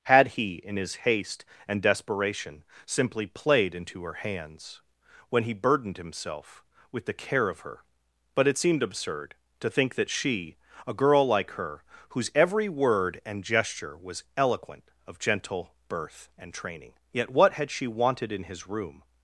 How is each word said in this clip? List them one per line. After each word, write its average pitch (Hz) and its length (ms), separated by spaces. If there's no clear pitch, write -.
Had 131 260
he 101 340
in 101 140
his 95 180
haste - 500
and 101 140
desperation 98 800
simply 113 420
played 107 480
into 87 280
her 85 120
hands, 80 640
when 120 140
he 113 100
burdened 117 440
himself 82 680
with 123 140
the 104 80
care 123 360
of 85 100
her? - 240
But 135 140
it 139 100
seemed 160 260
absurd; 82 520
to 147 100
think 131 260
that 107 140
she... 95 460
a 127 60
girl 139 340
like 104 240
her, 76 320
whose 120 240
every 185 340
word 120 600
and 101 160
gesture 107 520
was 87 280
eloquent 110 540
of - 140
gentle 98 560
birth - 480
and - 160
training! 78 420
Yet 120 180
what 160 240
had 147 180
she - 160
wanted 117 460
in 95 120
his 92 220
room? 92 380